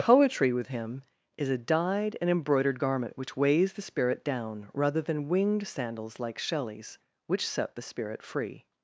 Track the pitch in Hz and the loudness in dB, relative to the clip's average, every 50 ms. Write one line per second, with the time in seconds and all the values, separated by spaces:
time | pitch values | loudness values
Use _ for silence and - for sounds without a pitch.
0 | - - 240 277 285 254 - - 143 127 120 123 117 - 127 117 113 110 123 135 | 8 8 8 8 8 6 4 2 2 2 2 0 -2 -4 -4 -6 -4 -6 -8 -10
1 | - _ _ _ _ _ _ - 147 135 135 123 117 - 156 160 170 180 196 208 | -12 _ _ _ _ _ _ -4 -2 -2 -2 -2 0 0 2 2 2 0 0 0
2 | 214 214 208 - 175 175 175 175 143 147 143 135 135 143 131 127 143 135 135 131 | -2 -4 -4 -2 0 2 2 0 2 2 2 4 4 0 0 0 0 0 0 0
3 | 120 110 - - 131 - - 131 139 139 147 160 185 190 - - - - _ 143 | -2 -4 -6 -8 -10 -8 -2 2 4 4 6 4 4 2 -2 -10 -12 -6 _ 0
4 | 127 123 127 - _ 147 131 123 113 110 107 107 104 101 - 139 143 143 143 160 | 0 0 0 0 _ -4 -4 -2 -4 -6 -8 -10 -12 -8 -2 0 0 2 0 0
5 | 151 - 156 151 143 143 175 190 196 208 208 208 202 - - - 123 117 117 113 | -2 -2 -4 -4 -2 0 0 2 2 2 0 -2 -4 -6 -4 -4 -4 -4 -4 -6
6 | 110 110 - - 123 117 113 - - - 180 151 131 110 107 110 107 - - _ | -8 -10 -8 -6 -6 -6 -6 -6 -4 -2 -2 -2 -2 -4 -8 -10 -14 -16 -18 _
7 | _ _ _ _ _ - 165 - - - - - 110 - _ - - - - - | _ _ _ _ _ -4 -2 -2 -2 -4 -2 -2 -2 -2 _ -10 -12 -10 -6 -6
8 | 113 104 110 - - - - 151 117 101 101 113 _ _ _ _ | -6 -6 -6 -8 -12 -6 -4 -4 -4 -4 -8 -12 _ _ _ _